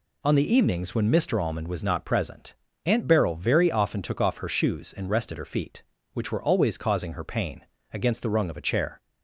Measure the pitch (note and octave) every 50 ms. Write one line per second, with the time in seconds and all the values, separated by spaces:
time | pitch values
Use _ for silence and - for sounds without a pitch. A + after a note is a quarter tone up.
0 | _ _ _ _ - C#3+ D3+ C#3+ D3 - G#3+ C4+ G#3+ A#2+ F2+ E2+ F2+ - - A2+
1 | G#2 G#2+ C3+ E3+ - - - G#2 E2+ D#2+ D#2+ D#2+ D#2+ E2+ F2 D#2+ G2 G2 F2+ D#2+
2 | - - B2 G#2 E2 - - - _ - - _ _ _ _ _ _ E3 G#3+ A#3+
3 | E3 B2+ E3 D#3 A#2 F2+ D#2+ E2 F2+ A2+ C3+ E3 F3+ F3 - A2 G2+ - - G#2
4 | F2+ - A2 - A2+ F#2+ - - - F2 - - E3 B2+ F2 D2 D2 - - G2
5 | F#2+ F#2 G#2 A2+ - - D#2 D#2 D2 - - G#2+ D#2+ - _ - _ _ _ _
6 | _ _ _ A#2+ A2 - A2+ G2+ - C#3+ F3 G3 D3+ A2+ - - - A#2 G#2 F#2+
7 | F2+ E2+ D2+ E2 D#2+ - - A#2+ F#2+ D#2 B1 B1+ - _ _ _ _ _ - G#2
8 | G2+ B2 A#2 - - A2+ G#2 A2 G2+ E2+ D2+ - - - - G2+ D#2+ C#2+ - _
9 | _ _ _ _